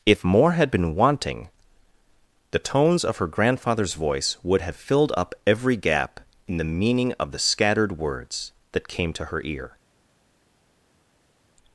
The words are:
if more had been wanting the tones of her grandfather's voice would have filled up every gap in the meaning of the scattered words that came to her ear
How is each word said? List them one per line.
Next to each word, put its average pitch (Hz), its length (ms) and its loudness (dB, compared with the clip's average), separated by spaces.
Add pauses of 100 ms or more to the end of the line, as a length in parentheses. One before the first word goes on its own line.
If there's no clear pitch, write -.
if 104 200 4
more 113 300 6
had 160 180 2
been 85 240 0
wanting 92 540 0 (1000)
the - 80 -4
tones 160 480 2
of - 120 -2
her 92 100 -2
grandfather's 107 680 -2
voice 73 480 -2
would 92 200 2
have 87 140 -8
filled 143 380 0
up - 220 -4 (100)
every 120 300 2
gap 78 460 -2 (260)
in 90 100 -4
the 80 80 -2
meaning 120 540 0
of 71 140 -4
the 71 60 -10
scattered 104 600 0
words 67 540 -6 (180)
that - 160 -4
came 82 280 -4
to 87 100 -8
her 82 180 -6
ear 67 300 -8 (2000)